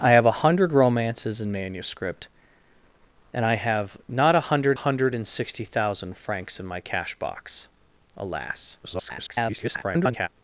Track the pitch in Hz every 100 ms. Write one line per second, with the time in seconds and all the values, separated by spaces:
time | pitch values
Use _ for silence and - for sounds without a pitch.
0 | 131 120 117 - 156 175 180 143 127 120
1 | 113 113 113 107 104 98 95 92 - -
2 | 92 82 - _ _ _ _ _ _ _
3 | _ _ _ 120 113 113 113 107 101 -
4 | - 120 151 170 - 147 139 131 143 131
5 | 131 120 110 - 120 - 110 117 107 101
6 | 92 90 - 98 90 - 92 90 - 95
7 | 82 - - - - - - _ _ _
8 | _ - 101 78 62 - - - - 92
9 | - 67 - - 113 107 113 - 101 87
10 | 95 117 90 _